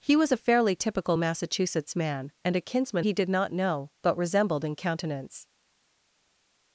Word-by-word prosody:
He 290 Hz, -, +5 dB
was 310 Hz, -1 st, +4 dB
a 240 Hz, -2 st, +1 dB
fairly 235 Hz, -5 st, +5 dB
typical 190 Hz, -3 st, 0 dB
Massachusetts 165 Hz, 0 st, 0 dB
man, 145 Hz, -5 st, -3 dB
and 180 Hz, +1 st, +1 dB
a 180 Hz, -, 0 dB
kinsman 250 Hz, -6 st, -1 dB
he 210 Hz, -, +2 dB
did 195 Hz, -1 st, 0 dB
not 190 Hz, 0 st, +1 dB
know 170 Hz, -6 st, -2 dB
but 175 Hz, -, +2 dB
resembled 175 Hz, -2 st, +1 dB
in 150 Hz, -1 st, -3 dB
countenance. 160 Hz, -4 st, -5 dB
180 Hz, 160 wpm, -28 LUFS, 160-205 Hz, -, He